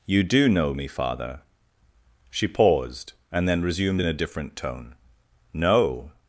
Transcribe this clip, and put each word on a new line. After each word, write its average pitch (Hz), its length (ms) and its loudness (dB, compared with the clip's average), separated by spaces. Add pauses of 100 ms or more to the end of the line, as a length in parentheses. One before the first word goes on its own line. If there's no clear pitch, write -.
you 98 180 4
do 131 260 4
know 80 240 4
me, 69 140 -6
father!" 64 520 -6 (880)
She - 180 -4
paused, 69 640 2 (180)
and 90 160 0
then 87 140 0
resumed 92 420 0
in 92 80 0
a 82 80 0
different 76 420 -6
tone, 62 400 -10 (580)
"No! 78 580 0 (180)